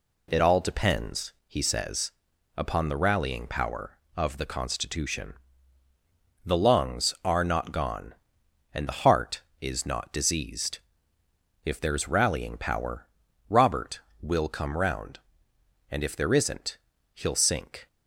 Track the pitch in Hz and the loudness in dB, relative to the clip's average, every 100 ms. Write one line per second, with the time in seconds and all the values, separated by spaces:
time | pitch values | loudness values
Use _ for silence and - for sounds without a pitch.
0 | _ _ - 82 82 92 - - 104 60 | _ _ -2 4 6 6 2 0 2 0
1 | 57 - - _ _ - - 57 - - | -4 -8 -10 _ _ -4 -2 -2 -4 -6
2 | - _ _ _ _ - 73 87 80 71 | -6 _ _ _ _ -8 -2 0 0 2
3 | 95 101 67 60 58 - 58 57 - _ | 2 2 0 -4 -6 -4 -4 -4 -10 _
4 | _ - 78 67 71 69 64 - - 85 | _ -4 -4 -2 -6 -4 -6 -4 -4 -4
5 | 73 - 50 - _ _ _ _ _ _ | -4 -6 -8 -16 _ _ _ _ _ _
6 | _ _ _ _ 90 87 107 113 65 62 | _ _ _ _ 2 4 6 6 2 -2
7 | - - 92 87 87 82 - 85 67 53 | -4 -2 0 2 2 0 0 -2 -2 -4
8 | 50 - _ _ _ _ _ - 73 - | -10 -20 _ _ _ _ _ -6 -6 4
9 | 135 73 - - _ _ 65 65 - 60 | 6 6 2 -10 _ _ -6 -4 -4 -4
10 | - - - 85 67 - - - _ _ | -4 -2 0 0 -4 -6 -8 -8 _ _
11 | _ _ _ _ _ _ 78 71 80 73 | _ _ _ _ _ _ -6 -2 -2 -2
12 | - 90 117 73 58 57 - 57 60 58 | 0 2 2 0 -6 -8 -4 -2 -4 -8
13 | - _ _ _ _ 110 127 69 - - | -14 _ _ _ _ 4 4 2 -8 -14
14 | _ _ 76 101 78 - 73 76 92 55 | _ _ -2 0 0 -4 -4 0 0 -2
15 | 52 - _ _ _ _ _ _ _ 71 | -8 -18 _ _ _ _ _ _ _ -4
16 | 73 - 76 139 - - - - _ _ | -4 -2 2 2 2 -4 -10 -12 _ _
17 | _ - 82 67 - 76 - - - _ | _ -6 -2 2 2 0 -6 -18 -20 _